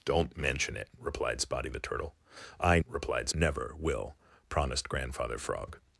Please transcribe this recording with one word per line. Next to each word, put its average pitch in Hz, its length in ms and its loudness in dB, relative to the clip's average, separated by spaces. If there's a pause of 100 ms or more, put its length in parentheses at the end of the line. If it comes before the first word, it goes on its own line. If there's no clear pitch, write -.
"Don't 78 320 2
mention 67 380 0
it," 50 140 -8 (100)
replied - 420 -2
Spotty - 280 -2
the - 100 -6
Turtle. - 360 -4 (440)
"I 87 280 8
replied, - 460 -2
never 78 440 0
will," 69 380 -2 (340)
promised 69 380 0
Grandfather 64 500 -4
Frog. - 400 -6 (220)